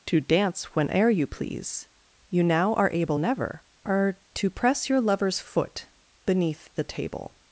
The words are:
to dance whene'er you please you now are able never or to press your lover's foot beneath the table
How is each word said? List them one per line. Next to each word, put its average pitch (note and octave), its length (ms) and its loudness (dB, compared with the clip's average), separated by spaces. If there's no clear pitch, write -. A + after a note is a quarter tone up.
to D#3 140 2
dance F3 540 0
whene'er F3+ 340 2
you F#3 180 2
please - 600 -10
you F3 140 2
now F3 300 2
are G3+ 180 2
able D#3+ 280 0
never D#3+ 460 -2
or G3 340 0
to G3 160 0
press - 380 0
your C4+ 120 4
lover's G3+ 400 0
foot - 480 -4
beneath F3+ 480 0
the D3+ 100 -4
table - 500 -8